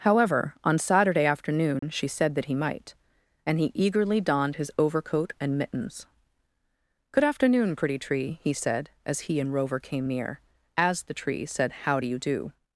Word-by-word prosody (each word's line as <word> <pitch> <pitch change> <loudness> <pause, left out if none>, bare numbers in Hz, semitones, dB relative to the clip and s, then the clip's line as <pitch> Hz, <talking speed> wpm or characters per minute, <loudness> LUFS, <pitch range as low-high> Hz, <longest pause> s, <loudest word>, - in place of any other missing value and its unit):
However, 210 -7 +4
on 160 0 +4
Saturday 185 -3 +5
afternoon 145 0 +1
she 140 - -2
said 155 +2 0
that 140 -2 -2
he 135 -2 -2
might, 150 +2 -4 0.5
and 155 +1 +1
he 155 -2 +2
eagerly 210 +2 +3
donned 145 -6 +1
his 150 -2 -5
overcoat 155 +1 +1
and 140 0 -1
mittens. 145 - -6 1.0
"Good 270 - +4
afternoon, 250 - +4
pretty 140 -3 -1
tree," 140 +4 -3
he 145 - 0
said 130 0 -2 0.2
as 145 -1 -3
he 160 -3 +1
and 135 0 -2
Rover 135 -1 -1
came 130 -1 -4
near. 125 +1 -4 0.4
As 175 +1 +3
the 150 - -9
tree 140 -2 -4
said 130 -3 -2
"How 140 -2 +2
do 130 - -2
you 125 0 -3
do?" 140 +1 -3
150 Hz, 175 wpm, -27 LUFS, 140-170 Hz, 1.0 s, Saturday